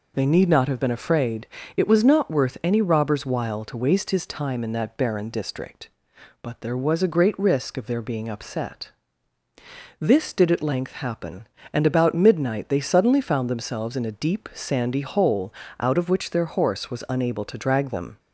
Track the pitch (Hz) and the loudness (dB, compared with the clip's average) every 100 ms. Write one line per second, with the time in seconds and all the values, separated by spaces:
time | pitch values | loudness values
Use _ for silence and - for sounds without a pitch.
0 | _ - 135 170 180 151 131 127 127 117 | _ -2 2 4 6 4 2 0 -2 -2
1 | - 165 123 113 - - - - 185 220 | 0 0 0 -4 -10 -18 -6 -2 2 4
2 | 240 311 - 156 127 - 175 214 190 156 | 6 4 2 0 0 0 0 2 4 2
3 | 147 147 135 123 117 107 110 117 127 196 | 2 -2 0 -2 -2 -4 -6 -2 0 0
4 | - 185 - - 143 127 113 113 110 - | 0 -4 -4 -6 -4 -4 -4 -4 -4 -2
5 | 123 107 110 110 - - - _ - _ | -2 -2 -4 -6 -6 -10 -12 _ -20 _
6 | _ _ - _ 117 113 117 123 139 165 | _ _ -20 _ -12 -8 -6 -2 0 0
7 | 180 160 175 - 196 135 - - 117 117 | 2 4 2 4 2 2 -2 -10 -4 -4
8 | 110 113 113 104 - 170 113 - - _ | -2 -6 -4 -8 -8 -6 -6 -10 -18 _
9 | _ _ _ _ _ _ - - - _ | _ _ _ _ _ _ -20 -20 -20 _
10 | 156 294 - - 170 170 151 131 131 - | 4 4 2 2 2 2 0 -2 -6 -6
11 | 131 113 85 90 - _ - 147 151 160 | -6 -6 -10 -12 -16 _ -4 0 2 4
12 | 165 170 208 175 131 110 - 139 139 180 | 2 6 6 6 0 -4 -2 -2 4 4
13 | 220 277 - 139 123 120 - 113 113 127 | 6 2 2 0 0 -4 -4 -6 -4 -4
14 | 117 107 156 196 - - - 135 123 135 | -4 -2 -2 -2 -8 -14 -4 -2 0 -2
15 | 135 - 175 101 92 - - - 127 151 | -2 2 2 2 -4 -10 -18 -2 0 0
16 | 170 185 - 170 165 - 139 98 - 120 | 0 -2 0 -2 -2 0 0 0 -6 -10
17 | - 127 123 107 104 110 135 135 139 95 | -4 -2 -2 -4 -8 -4 0 0 0 -6
18 | - - _ | -8 -14 _